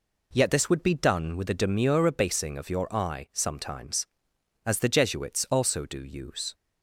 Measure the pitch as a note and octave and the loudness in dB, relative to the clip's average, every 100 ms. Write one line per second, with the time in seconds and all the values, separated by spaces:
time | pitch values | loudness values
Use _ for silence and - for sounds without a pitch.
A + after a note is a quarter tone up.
0 | _ _ _ A#2+ B2+ C#3+ - E3+ F#3 E3 | _ _ _ 2 4 2 2 2 2 2
1 | C#3 F2+ D#2+ E2+ F#2+ F#2 G2 G2+ B2+ D3+ | 2 2 0 -2 -2 0 0 2 2 4
2 | E3 D3 F#2+ - D#2 C#2+ - F2+ F2+ A2 | 2 2 0 0 -4 -8 -4 -4 -2 -2
3 | F2+ C#2 - - - D2 - C#2 A#1+ - | -2 -4 -8 -4 -4 -4 -8 -10 -4 -6
4 | - _ _ _ _ _ - A2 B2 D3+ | -6 _ _ _ _ _ -2 0 2 4
5 | B2 D2 C#2 - - C3 B2 E2 C#2+ C#2 | 2 0 -4 -4 0 2 2 -2 -6 -8
6 | C2+ C#2 C2 - - - _ _ | -10 -10 -10 -10 -10 -12 _ _